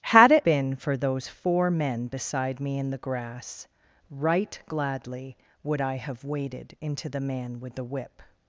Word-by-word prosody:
Had 230 +3 +11
it 310 -1 +8
been 135 -4 +3
for 140 +1 -2
those 130 0 -1
four 180 0 +1
men 135 -8 -1
beside 130 0 -3
me 140 0 -2
in 135 0 -2
the 135 - -4
grass, 125 -2 -7 0.4
right 160 +8 0
gladly 135 -3 -5 0.3
would 150 -1 -1
I 135 -1 -1
have 130 -1 -8
waded 140 -2 -6
into 155 +1 -5
the 140 -1 -5
man 125 -3 -5
with 125 0 -11
the 130 - -6
whip. 130 +1 -8
135 Hz, 170 wpm, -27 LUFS, 130-150 Hz, 0.4 s, Had